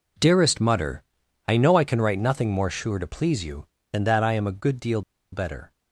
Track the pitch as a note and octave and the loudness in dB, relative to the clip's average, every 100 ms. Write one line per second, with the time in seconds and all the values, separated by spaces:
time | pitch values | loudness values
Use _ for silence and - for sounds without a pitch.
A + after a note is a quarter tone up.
0 | _ _ D3+ F#3+ D#3+ - A2+ A2 D2 - | _ _ 4 6 4 2 0 0 -2 -8
1 | _ _ _ _ - A#2 C#3 F3+ D3 A#2+ | _ _ _ _ -2 2 6 4 2 0
2 | G#2+ G2 A#2 C#3 A2 G2 F#2+ - A2+ G2 | 0 0 -2 0 -2 0 -2 -4 -4 -4
3 | E2+ - D#3+ B2+ D#2+ D2 - _ _ G#2+ | -6 -4 -2 -2 -6 -12 -16 _ _ -2
4 | G2+ A2 A2 A2 G2+ G2 C#3+ B2+ A#2 A2 | 2 2 2 0 -2 -2 -4 -2 -2 -4
5 | F#2+ _ _ - F2+ C#2+ - _ _ | -4 _ _ -8 -6 -8 -14 _ _